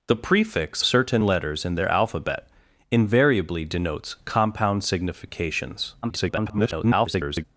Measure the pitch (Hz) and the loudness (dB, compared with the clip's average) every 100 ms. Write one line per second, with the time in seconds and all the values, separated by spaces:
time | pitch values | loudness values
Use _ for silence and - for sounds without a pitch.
0 | - 117 - 202 220 - 78 - - 123 | 0 -2 2 2 2 -2 -4 -2 2 2
1 | 127 117 104 90 78 76 87 87 95 90 | 2 2 2 2 0 -4 -4 -2 0 2
2 | 110 80 - 67 _ _ _ _ _ 117 | 0 -2 -6 -6 _ _ _ _ _ 2
3 | 107 120 143 113 80 85 78 87 87 76 | 4 4 4 2 0 -4 -4 -2 -2 -4
4 | - - - 117 110 107 104 101 - 92 | -10 -14 -2 0 0 0 0 0 -2 -2
5 | 90 - - - 82 - 65 87 - - | -2 -6 -14 -6 -4 -4 -8 -8 -10 -6
6 | 117 - 90 - 107 101 107 80 113 98 | -6 -2 -2 0 -2 0 0 2 2 4
7 | 117 95 73 80 80 | 2 0 -2 -4 -6